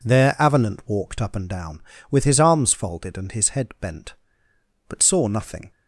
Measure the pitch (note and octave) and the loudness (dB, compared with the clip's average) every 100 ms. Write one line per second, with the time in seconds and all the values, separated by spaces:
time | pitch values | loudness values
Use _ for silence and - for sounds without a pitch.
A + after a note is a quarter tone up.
0 | A2+ C3 C3+ - D3 C#3 A2 A#2 - G#2 | 4 4 4 2 2 2 0 -4 -4 -4
1 | F2+ - G#2+ G2+ F2+ F#2+ E2 D#2 - - | -4 -6 -6 -6 -8 -8 -10 -14 -20 -20
2 | - C#3 D3 C3+ D#3+ D#3+ A#2 - G2 E2+ | -2 0 4 4 6 4 2 -2 -4 -8
3 | F#2 F2+ F#2+ A2+ - C#3 A#2+ - F#2+ D#2 | -10 -10 -8 -2 -2 -2 -6 -8 -10 -10
4 | - - _ _ _ _ _ _ _ - | -16 -20 _ _ _ _ _ _ _ 0
5 | - F#3+ A#2 G#2+ - E2 - _ | 2 2 0 -2 -6 -14 -16 _